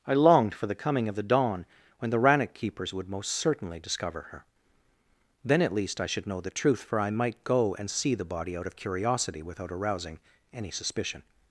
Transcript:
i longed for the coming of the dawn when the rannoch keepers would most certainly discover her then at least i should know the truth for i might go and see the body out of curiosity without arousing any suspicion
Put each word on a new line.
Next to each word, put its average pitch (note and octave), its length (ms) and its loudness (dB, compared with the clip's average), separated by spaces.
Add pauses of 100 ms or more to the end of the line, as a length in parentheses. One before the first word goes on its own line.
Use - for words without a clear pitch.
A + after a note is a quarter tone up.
i C3+ 80 2
longed C#3+ 400 8
for - 100 -4
the G2+ 140 -4
coming C3+ 280 0
of G2+ 80 -4
the G#2 140 -6
dawn A#2 380 2 (320)
when A#2+ 100 -2
the A#2 100 2
rannoch C3+ 360 4
keepers - 360 -6
would F#2+ 180 -6
most G2 220 -6
certainly F#2 480 -2
discover D#2+ 420 -6 (100)
her - 140 -16 (1000)
then C#3+ 160 6
at A#2 120 2
least G2+ 280 -2
i F2+ 60 -2
should - 200 -4
know F#2+ 140 -4
the F#2+ 80 -8
truth C3 320 2
for - 180 -2
i G#2 120 0
might A#2 320 -2
go A#2 320 2
and G2+ 140 -8
see - 260 0
the F#2+ 100 -6
body F2 320 -6
out F2 100 -6
of - 80 -10
curiosity G2 680 -2
without F2 280 -10
arousing F2 480 -4 (320)
any G#2+ 200 -10
suspicion - 520 -6 (260)